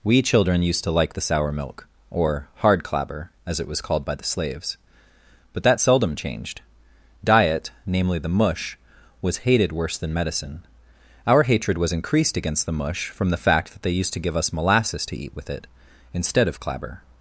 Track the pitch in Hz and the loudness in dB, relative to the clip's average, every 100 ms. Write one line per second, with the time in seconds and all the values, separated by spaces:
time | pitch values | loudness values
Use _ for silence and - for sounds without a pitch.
0 | 101 127 127 120 90 90 87 85 85 82 | 4 4 6 4 4 4 2 0 0 2
1 | 80 - - 80 73 73 69 - - _ | 2 -2 -2 0 0 -2 -6 -12 -20 _
2 | _ - 80 73 71 - 107 92 - 73 | _ -2 0 0 -6 0 2 2 0 -4
3 | 69 73 - _ - 85 67 76 - 78 | -4 -8 -12 _ -8 -6 -4 -8 -2 -2
4 | 71 73 - - 76 67 - - _ _ | -2 -6 -6 -4 -6 -6 -10 -12 _ _
5 | _ _ _ _ _ - 123 117 - 131 | _ _ _ _ _ 0 2 4 4 4
6 | 101 73 71 57 60 - - _ _ _ | 2 -2 -8 -8 -12 -14 -20 _ _ _
7 | _ _ - 110 87 80 - - - 92 | _ _ 4 4 6 0 -4 -12 -2 0
8 | 90 85 80 95 107 - - - _ - | 0 0 0 2 2 0 -8 -14 _ -20
9 | _ _ 92 - 123 123 87 78 80 - | _ _ -4 -2 2 4 4 0 -4 -4
10 | 80 82 80 - 73 78 - - _ _ | -4 -2 -2 -4 -10 -14 -16 -20 _ _
11 | - - - 135 127 113 - 85 85 85 | -20 -8 2 2 4 2 2 0 0 -2
12 | - 156 160 92 78 76 - 78 73 90 | 0 0 0 -2 -4 -4 -4 -4 -4 -4
13 | - - 92 87 - 80 - - 92 90 | -8 -2 -2 2 2 2 0 -6 -2 -2
14 | 92 - 82 80 - 80 87 107 110 - | -2 -4 -2 -2 -4 -2 2 2 0 -8
15 | - - 73 - 73 71 - _ _ - | -8 -8 -10 -12 -10 -10 -12 _ _ -20
16 | - 87 - 131 95 - - 65 60 - | -8 -6 0 2 2 0 -8 -8 -10 -14
17 | _ _ | _ _